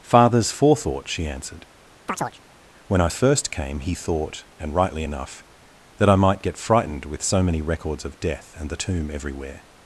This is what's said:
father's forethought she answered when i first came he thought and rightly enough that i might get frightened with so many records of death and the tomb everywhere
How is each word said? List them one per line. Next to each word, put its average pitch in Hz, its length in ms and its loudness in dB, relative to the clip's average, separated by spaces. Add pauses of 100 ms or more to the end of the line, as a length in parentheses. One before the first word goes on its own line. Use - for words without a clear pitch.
father's 120 500 6
forethought 101 560 2
she 80 200 -4
answered 73 400 -12 (1200)
when 92 140 2
i 85 80 2
first 131 440 0
came 73 280 -6
he 85 140 -4
thought 80 500 -4 (160)
and 76 140 -8
rightly 80 300 0
enough 71 420 -10 (540)
that 101 120 4
i 101 60 8
might 98 260 4
get 87 160 -6
frightened 78 480 0
with 73 160 -10
so 95 220 0
many 82 180 0
records 78 420 -4
of - 160 -12
death - 360 -6
and 78 140 -10
the 80 80 -6
tomb 82 360 -4
everywhere 69 560 -10 (180)